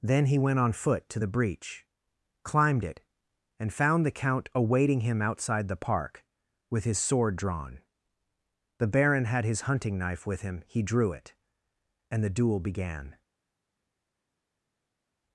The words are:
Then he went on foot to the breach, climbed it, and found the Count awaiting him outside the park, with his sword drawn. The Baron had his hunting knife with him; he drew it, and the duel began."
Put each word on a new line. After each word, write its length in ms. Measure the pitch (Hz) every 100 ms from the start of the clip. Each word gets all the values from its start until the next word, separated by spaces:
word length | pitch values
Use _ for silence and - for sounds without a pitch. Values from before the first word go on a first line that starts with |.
Then 260 | 113 135 143
he 120 | 139
went 200 | 135 131
on 140 | 123
foot 340 | 107 156 104 _
to 100 | -
the 100 | 104
breach, 580 | 117 113 78 - - _ _ _ _ _ _
climbed 420 | - 151 151 131
it, 160 | 87 - _ _ _ _ _ _
and 140 | 110
found 340 | - 147 165 151
the 60 |
Count 380 | - 135 131 -
awaiting 480 | 131 113 127 143 135
him 200 | 113 110
outside 480 | 107 - - 107 98
the 80 | 95
park, 480 | - 95 67 - _ _ _ _ _
with 140 | 113
his 140 | 117 104
sword 400 | - 131 113 90
drawn. 420 | 98 82 65 64 _ _ _ _ _ _ _ _ _ _
The 100 | 113
Baron 360 | 139 143 139
had 220 | 117 127 113
his 160 | 110
hunting 360 | - 135 110 98
knife 280 | 90 87 -
with 160 | 95
him; 220 | 98 87 -
he 140 | 117
drew 320 | 98 117 107
it, 200 | 71 - _ _ _ _ _ _ _ _
and 100 | 113
the 120 | 104
duel 260 | 92 120 101
began." 560 | 87 92 90 78 69 - _ _ _ _ _ _ _ _ _ _ _ _ _ _ _ _ _ _ _ _ _